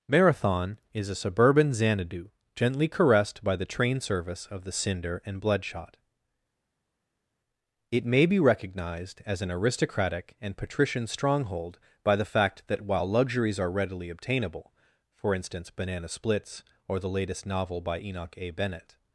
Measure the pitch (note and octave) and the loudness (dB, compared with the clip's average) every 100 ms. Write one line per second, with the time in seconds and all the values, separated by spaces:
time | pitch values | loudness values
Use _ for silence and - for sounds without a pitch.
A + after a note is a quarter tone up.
0 | - D3 F#3 C#3+ G2+ F2+ F#2 G#2 _ A2 | 2 6 6 4 2 2 -2 -6 _ -6
1 | G2+ F#2 G#2 F2+ B2 C#3+ D3+ A2+ A2 G#2 | -4 -4 -2 6 8 8 4 4 2 2
2 | F2 F2+ F#2+ _ _ - A#2+ C3+ D#3+ - | -2 -8 -12 _ _ -2 0 2 -2 4
3 | D#3+ G#2+ G#2 - G#2 F#2 F#2 - B2 C3 | 6 6 4 -2 -2 -2 -4 0 0 0
4 | - F#2+ E2+ E2 - G2 F#2 - G#2 F#2 | -2 -4 -4 -10 -10 -12 -8 -4 -2 -2
5 | E2+ F2 - G2 G#2+ G2+ - F#2+ F2 _ | -4 -6 -8 -4 0 0 -2 -12 -14 _
6 | _ _ _ _ _ _ _ _ _ _ | _ _ _ _ _ _ _ _ _ _
7 | _ _ _ _ _ _ _ _ _ A#2+ | _ _ _ _ _ _ _ _ _ -2
8 | A#2+ B2+ E3+ G3 C#3 G#2+ G2 F#2+ E2+ E2+ | 2 4 4 6 4 4 -2 -8 -8 -8
9 | F#2+ - - F#2 F#2+ F2+ A2 - - - | -10 -12 -6 -4 -2 0 0 0 -2 0
10 | F#2 F2 - _ G#2 G2+ G2+ - C#3 B2+ | -2 -2 -10 _ -10 -8 -8 -2 0 0
11 | A2+ - C#3 C#3+ A2+ F2 E2+ - _ _ | -6 -2 0 0 -2 -6 -8 -12 _ _
12 | G#2 G2+ G#2+ A2+ G2 - - G#2 G2+ F#2+ | 2 2 2 2 2 0 -6 -6 0 0
13 | F2+ A2 C3 B2 A2 G2 F2+ F#2+ F#2+ F#2 | 2 2 2 0 0 0 -2 -2 -4 -6
14 | F2 E2 - C3 F#2+ D#2 - _ _ _ | -10 -10 -4 -2 -2 -8 -16 _ _ _
15 | _ _ G#2 F#2+ - F2+ F2 - F#2 F2+ | _ _ -2 -2 -4 -10 -10 -8 -6 -6
16 | E2 - A2+ G#2 - - _ _ - F#2+ | -8 -6 0 0 -2 -18 _ _ -6 -4
17 | F#2+ F#2+ F#2 F2+ G2 F#2+ F#2 F2 F2 E2+ | -2 -2 -2 -6 -4 -4 -2 -4 -4 -6
18 | G2+ F#2 E2+ - F2 E2 G2+ E2+ _ _ | -6 -10 -10 -10 -10 -4 -4 -4 _ _
19 | _ | _